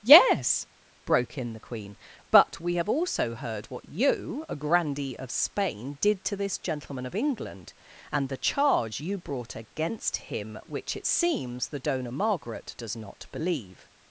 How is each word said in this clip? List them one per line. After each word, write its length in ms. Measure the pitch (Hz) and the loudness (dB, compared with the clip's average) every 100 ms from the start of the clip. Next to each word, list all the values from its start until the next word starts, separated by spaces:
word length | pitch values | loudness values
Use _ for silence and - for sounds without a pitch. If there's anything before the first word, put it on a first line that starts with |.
"Yes," 600 | 208 294 523 240 123 - - _ _ _ | 12 10 10 2 0 -4 -6 _ _ _
broke 320 | - 147 123 - | 2 2 2 -4
in 160 | 120 | -4
the 60 | 110 | -6
queen, 360 | - 113 101 104 - - - | -8 -8 -8 -12 -18 -20 6
"but 280 | 214 - - | 6 6 -2
we 140 | 175 | -2
have 160 | 175 175 | -2 0
also 460 | 269 349 - 120 | 0 0 -2 -2
heard 320 | 117 131 110 110 | -2 -6 -6 -8
what 200 | 127 - | -12 -10
you, 580 | 147 269 - 113 247 - | 0 2 2 -2 -6 -6
a 60 | |
grandee 600 | 147 147 175 156 143 139 117 | -6 0 2 2 -2 -4 -6
of 120 | 131 | -6
Spain, 720 | - - - 190 104 131 143 | -4 -4 -2 -2 -2 -8 0
did 240 | 208 202 | 0 0
to 100 | - | -4
this 220 | 190 196 - | -4 -4 -4
gentleman 480 | - 151 - 131 | -4 -6 -4 -6
of 80 | 127 | -4
England, 600 | 175 294 247 107 92 85 - - - - | -2 -2 -2 -6 -8 -16 -20 -20 -20 -6
and 160 | 143 135 | -2 -2
the 80 | |
charge 640 | 135 - - 294 165 113 107 | -2 -2 2 2 2 0 -4
you 200 | 156 196 | -4 -4
brought 360 | - 135 117 | -4 -6 -6
against 600 | 117 113 - 160 220 - - | -10 -8 -4 -2 -2 -4 -6
him, 400 | - 117 107 107 | -6 -6 -4 -10
which, 300 | - 147 - | -6 -6 -6
it 100 | - | -6
seems, 600 | - - 349 269 127 123 - | -4 0 0 0 -2 -6 -6
the 120 | 143 | -4
Dona 320 | 151 131 123 | -2 -2 -2
Margaret 640 | 131 220 185 120 107 - - | -2 0 -2 -4 -8 -10 -10
does 180 | 110 | -8
not 320 | 113 107 - - | -8 -8 -12 -10
believe." 560 | 139 165 156 95 95 - _ _ | -4 -2 -2 -4 -18 -20 _ _